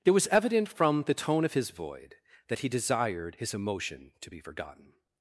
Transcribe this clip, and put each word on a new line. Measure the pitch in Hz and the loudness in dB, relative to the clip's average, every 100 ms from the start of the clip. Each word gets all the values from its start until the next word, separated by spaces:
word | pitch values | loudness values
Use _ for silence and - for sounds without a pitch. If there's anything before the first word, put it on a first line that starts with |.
It | - | 6
was | 190 - | 4 4
evident | 202 233 226 214 | 2 4 0 0
from | - 156 147 | 2 2 4
the | 143 | 0
tone | 143 - 156 | -2 0 0
of | 160 | 2
his | 139 117 | 0 -2
void | - 78 67 65 - _ _ _ | -8 -10 -10 -18 -20 _ _ _
that | 113 | -4
he | 131 | -2
desired | 123 - 117 117 87 85 - | -2 0 0 0 -2 -8 -8
his | 113 | -6
emotion | 107 104 95 - 69 67 _ | -4 -4 -4 -6 -10 -18 _
to | - | -18
be | 85 | -16
forgotten. | 76 76 76 - - _ _ _ | -14 -12 -12 -14 -20 _ _ _